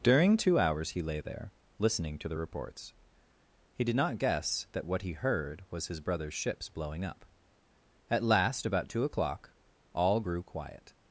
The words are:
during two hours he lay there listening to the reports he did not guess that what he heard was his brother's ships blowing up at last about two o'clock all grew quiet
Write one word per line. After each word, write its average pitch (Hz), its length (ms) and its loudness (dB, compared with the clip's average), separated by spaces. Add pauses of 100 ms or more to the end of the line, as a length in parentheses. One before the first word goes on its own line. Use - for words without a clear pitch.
during 160 320 8
two 180 220 4
hours 80 340 2
he 87 120 -2
lay 78 180 -2
there - 320 -10 (240)
listening 82 420 0
to - 100 -6
the 80 80 -4
reports - 580 -8 (800)
he 123 100 -4
did 117 140 2
not 160 200 0
guess 90 540 0
that - 140 -4
what 90 160 0
he 92 100 -4
heard 80 580 -2
was 85 180 -6
his 82 120 -6
brother's 78 340 -4
ships - 360 -6
blowing 80 340 -6
up - 220 -8 (840)
at 113 140 2
last 113 420 4
about 92 220 0
two 117 160 -2
o'clock 78 480 -4 (420)
all 98 280 4
grew 87 240 -2
quiet - 500 -12 (180)